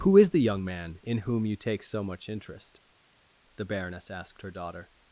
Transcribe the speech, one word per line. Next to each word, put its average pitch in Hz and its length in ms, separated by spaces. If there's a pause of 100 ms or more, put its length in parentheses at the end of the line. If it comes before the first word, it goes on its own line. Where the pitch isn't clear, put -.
"Who 196 160
is 202 140
the 165 100
young 101 220
man 87 400
in 117 260
whom 113 160
you 107 100
take 107 280
so 107 200
much 92 240
interest?" - 540 (760)
the 107 80
Baroness 92 460
asked 90 320
her 95 80
daughter. 87 400 (200)